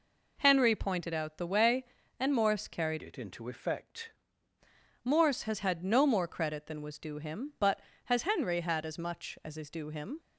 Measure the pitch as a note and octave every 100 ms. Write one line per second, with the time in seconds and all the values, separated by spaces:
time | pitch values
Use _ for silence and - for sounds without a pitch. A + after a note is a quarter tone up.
0 | _ _ _ - C#4 C#4 A#3+ G#3+ G3+ F3+
1 | E3 D#3+ D#3 - E3+ G3 A#3 B3+ B3+ _
2 | _ _ C4+ C4 G#3+ G#3+ - - D#3+ D#3
3 | - - G#2 - A#2 B2+ - D3+ _ -
4 | - _ _ _ _ _ _ _ _ _
5 | A#3+ D#4 D#4+ B3+ - G#3+ G3 E3+ F#3 A#3
6 | D4 G#3+ E3+ - D#3 D3+ - D3+ D3 -
7 | D#3 D3 D3+ E3+ D4 _ G3 - - _
8 | - B3 E4 G#4 G3+ F3 E3 D#3+ D#3 D#3
9 | E3+ E3+ - - E3 D3+ D3+ E3 D3+ D3+
10 | D3+ D#4 _